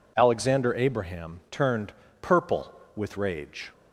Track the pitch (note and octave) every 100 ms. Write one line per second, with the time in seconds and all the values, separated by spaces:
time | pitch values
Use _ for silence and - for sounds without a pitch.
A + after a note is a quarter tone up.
0 | _ - B2 A#2 B2 C3+ B2 A#2 C3 A2
1 | F2 F2+ E2 F2 _ - C#3 A2+ G#2 -
2 | - _ - F3+ E3+ D#2+ C2+ - - -
3 | G2+ G2 G2+ E2 C#2 - - - _